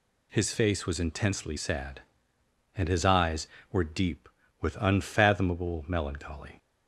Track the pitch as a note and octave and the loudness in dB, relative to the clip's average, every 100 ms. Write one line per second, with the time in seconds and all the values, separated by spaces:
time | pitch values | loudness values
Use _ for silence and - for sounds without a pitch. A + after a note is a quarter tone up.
0 | _ _ _ A#2 F#2+ - A2 G2 - F2 | _ _ _ -2 0 2 2 2 -2 -2
1 | E2 - G#2 F2+ E2 D2+ - D2+ C#2 C#2+ | -2 0 0 0 -6 -8 -4 -4 -6 -14
2 | - _ _ _ _ _ _ - E2+ F#2 | -20 _ _ _ _ _ _ -4 0 2
3 | F#2+ F#2 E2 D#2 - - _ G2 D#2+ D#2+ | 4 4 2 -2 -8 -18 _ -2 -2 0
4 | F2+ D2+ - _ _ _ D#2+ - G2 G2 | -2 -2 -14 _ _ _ -6 0 2 2
5 | - - G#2 G2 F#2+ F2 F2 E2+ D2+ F2 | 2 4 4 4 0 0 -4 -6 -4 -4
6 | D2 D2 - D2 - - _ _ | -4 -8 -12 -14 -16 -20 _ _